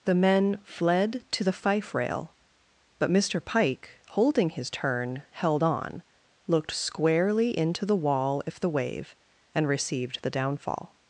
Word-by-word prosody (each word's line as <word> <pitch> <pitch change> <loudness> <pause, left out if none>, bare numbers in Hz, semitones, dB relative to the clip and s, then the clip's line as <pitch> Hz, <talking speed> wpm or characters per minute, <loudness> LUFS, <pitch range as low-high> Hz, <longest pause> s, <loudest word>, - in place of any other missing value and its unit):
The 185 - +4
men 195 +2 +4
fled 195 +10 0
to 220 - 0
the 190 -2 +2
fife 200 +2 -1
rail. - - -3 0.6
But - - +1
Mister 195 -1 +3
Pike, 150 - -1
holding 235 - +3
his 140 -6 -7
turn, 125 -1 -2
held 155 -3 0
on, 165 -2 0 0.5
looked 160 -2 +1
squarely 190 +9 +2
into 165 +4 0
the 210 +1 +3
wall 140 -4 0
if 160 - -9
the 185 - 0
wave, 140 -5 -4 0.4
and 155 -2 +2
received 130 -3 -2
the - - -2
downfall. 135 +1 -4
165 Hz, 145 wpm, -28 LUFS, 140-200 Hz, 0.6 s, The